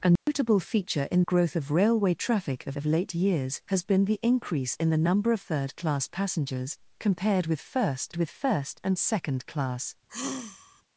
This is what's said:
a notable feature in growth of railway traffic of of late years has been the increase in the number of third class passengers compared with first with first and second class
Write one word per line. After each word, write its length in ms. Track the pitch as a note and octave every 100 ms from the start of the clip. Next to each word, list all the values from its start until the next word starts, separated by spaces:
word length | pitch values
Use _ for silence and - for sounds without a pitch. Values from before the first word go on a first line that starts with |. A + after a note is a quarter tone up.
a 60 | F3+
notable 500 | F3 - C#4+ A#3 G3+
feature 480 | - A3 F3 D3 C#3
in 100 | F3+
growth 360 | F3+ F3+ F3 E3
of 160 | C#3
railway 420 | D#3 G#3+ A3+ G3
traffic 540 | E3+ - G#3+ - C3 -
of 100 | C#3+
of 100 | D3+
late 300 | D#3+ G#3 E3+
years 460 | G3 E3 C3 - -
has 160 | F#3+
been 220 | - F#3+
the 160 | G3 G#3+
increase 540 | A#3 B3 - D3+ B2+ -
in 140 | E3
the 140 | D#3
number 280 | E3 G3 A3
of 80 | A3+
third 360 | - D3+ C3+ -
class 280 | E3 C#3+ -
passengers 720 | - G3 - C#3 B2+ C3 - - _
compared 460 | G#3 F3+ G#3 F#3+ E3
with 160 | D#3+
first 520 | - C4 F#3+ C3 - E3
with 160 | E3
first 500 | - C4+ E3+ C#3 -
and 120 | G3 F#3+
second 520 | - G3+ - C3 -
class 480 | D3+ C3 B2+ - - _ A#3 C3+ B3+ B2 - - - _